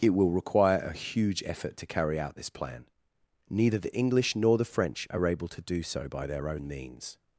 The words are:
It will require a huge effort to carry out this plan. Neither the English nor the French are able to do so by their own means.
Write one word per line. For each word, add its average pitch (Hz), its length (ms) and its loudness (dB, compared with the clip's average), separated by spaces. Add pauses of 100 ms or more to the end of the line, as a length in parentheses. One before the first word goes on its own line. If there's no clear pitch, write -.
It 107 140 4
will 95 160 4
require 95 480 4
a 80 140 -6
huge 101 520 -2
effort 80 320 -6
to - 80 -10
carry 78 340 0
out 73 160 -6
this - 140 -12
plan. 62 360 -10 (640)
Neither 110 260 4
the - 180 -6
English 127 400 2
nor 113 220 6
the 117 80 0
French - 440 -2
are 87 160 0
able 85 220 0
to - 140 -14
do 87 200 -2
so 69 260 -8
by 69 180 -6
their 71 220 -4
own 76 180 -6
means. 65 540 -12 (180)